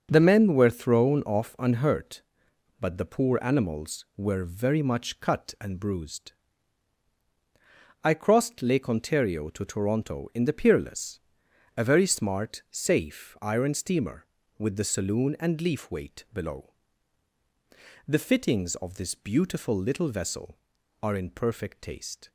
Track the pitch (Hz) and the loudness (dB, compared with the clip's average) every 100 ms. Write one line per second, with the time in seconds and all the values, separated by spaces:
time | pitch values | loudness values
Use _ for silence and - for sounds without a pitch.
0 | - 156 170 214 214 135 120 117 - 117 | 6 6 8 8 6 6 6 4 2 4
1 | 127 147 - 104 117 - 127 117 147 98 | 4 2 0 -2 -2 -2 0 2 0 0
2 | - - _ _ _ _ _ _ 92 87 | -4 -20 _ _ _ _ _ _ -6 -4
3 | 92 - 131 123 123 139 92 76 78 - | -8 -2 0 2 2 0 0 -4 -10 -14
4 | - - 101 95 87 92 127 156 139 117 | -14 -6 -2 -2 -4 -4 -2 0 0 -2
5 | - - - 143 - - 104 92 104 92 | -4 -6 -4 -4 -6 -12 -10 -6 -4 -4
6 | 76 - - _ _ _ _ _ _ _ | -8 -14 -18 _ _ _ _ _ _ _
7 | _ _ _ _ _ _ _ - - _ | _ _ _ _ _ _ _ -20 -20 _
8 | 156 160 - 226 - - 123 131 - 113 | 0 2 6 4 4 -4 0 2 2 -2
9 | - 151 113 80 78 - 101 107 104 110 | 0 0 2 -2 -6 -8 -8 -2 0 0
10 | - 71 - 117 120 - 233 160 67 - | -2 -10 -8 -2 -2 4 4 4 2 -10
11 | - - _ _ _ _ _ - 117 156 | -14 -16 _ _ _ _ _ -4 2 4
12 | 190 - 104 95 110 - _ - - 160 | 4 0 -2 -2 -6 -10 _ -6 0 0
13 | 76 - - - 104 113 139 147 - 175 | 0 -12 -20 -10 -4 0 0 -4 -2 -2
14 | 90 57 _ _ _ _ 107 101 101 - | -2 -6 _ _ _ _ -4 -2 -2 -2
15 | 98 110 135 151 170 156 175 139 - 87 | 0 0 0 0 -2 0 -2 -4 -6 -10
16 | - - - 101 80 67 - _ _ _ | -10 -16 -12 -8 -6 -8 -16 _ _ _
17 | _ _ _ _ _ _ _ _ - - | _ _ _ _ _ _ _ _ -20 -18
18 | - 147 - 254 - 110 87 - 90 95 | -2 -2 2 0 2 0 -2 -6 -10 -8
19 | 90 - - 120 180 - - 101 98 143 | -10 -8 -2 0 0 -4 -2 -2 -2 -2
20 | 165 104 85 - - - _ _ _ _ | -4 -4 -6 -8 -12 -20 _ _ _ _
21 | 107 101 90 - 120 - 101 _ - 71 | -4 -4 -6 -4 -4 -4 -10 _ -14 -12
22 | - - - | -12 -16 -18